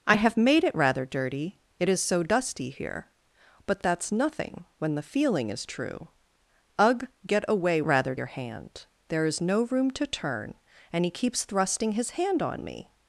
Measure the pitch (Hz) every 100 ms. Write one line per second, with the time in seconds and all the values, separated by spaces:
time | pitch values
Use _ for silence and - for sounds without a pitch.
0 | - 208 220 220 240 311 320 - 139 131
1 | 131 139 131 139 160 - _ _ 180 185
2 | - 180 165 226 - - 127 - - -
3 | - _ _ _ _ _ - 190 185 175
4 | - 208 302 - - - - _ 156 147
5 | - - 202 170 110 104 - - 123 -
6 | - _ _ _ _ _ _ - 214 247
7 | 254 _ 185 208 - 208 175 165 151 135
8 | 131 127 127 - 123 107 107 - - _
9 | _ 160 156 156 170 202 240 262 262 262
10 | 285 - 151 113 - - _ - - 170
11 | 175 - 247 - - 196 190 - 220 208
12 | 240 - 381 349 139 - - - - _